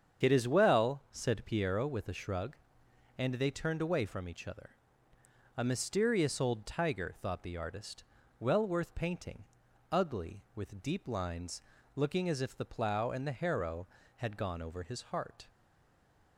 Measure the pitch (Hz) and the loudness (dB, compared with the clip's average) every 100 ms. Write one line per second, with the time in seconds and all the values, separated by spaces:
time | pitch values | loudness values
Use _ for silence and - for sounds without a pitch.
0 | _ _ 131 135 117 165 214 123 117 139 | _ _ 6 6 6 6 8 8 6 0
1 | - - - 110 - 110 95 98 147 120 | -10 -4 0 0 0 0 2 2 0 -2
2 | - 90 - 92 110 - _ _ - _ | -4 -8 -4 -4 -4 -10 _ _ -20 _
3 | _ - 127 127 135 - 160 160 160 170 | _ -4 -2 0 0 0 -2 -2 2 2
4 | 104 101 90 82 - - - - _ _ | 2 -2 -6 -8 -10 -12 -16 -20 _ _
5 | _ - _ _ - - 120 127 - 190 | _ -20 _ _ -12 -2 0 0 0 2
6 | 226 226 147 - 127 117 - - 170 101 | 4 4 2 2 0 0 -4 -2 0 0
7 | 82 - 101 90 92 85 82 90 - - | -6 -4 -6 -4 -6 -6 -6 -8 -12 -16
8 | - - _ _ 113 190 214 170 165 - | -20 -20 _ _ 2 4 4 0 -2 -4
9 | 170 180 - - - _ _ _ _ 170 | -4 -4 -8 -14 -20 _ _ _ _ 2
10 | 175 113 85 98 - - 98 101 139 190 | 2 -2 -6 -10 -14 -8 -8 -6 -4 -4
11 | - 107 87 85 87 - - - _ - | -2 -2 -2 -4 -6 -10 -14 -20 _ -2
12 | 147 180 180 139 131 - 117 - 110 104 | 0 0 0 0 -2 -4 -8 -2 0 2
13 | 120 127 143 123 175 135 82 82 87 - | 0 -2 -4 -2 0 0 0 -4 -10 -18
14 | - - 117 104 101 85 82 90 87 123 | -20 -6 -6 -2 -2 -2 -4 -6 -8 -10
15 | - 170 - - - _ _ _ _ _ | -6 -6 -6 -12 -20 _ _ _ _ _
16 | _ _ _ | _ _ _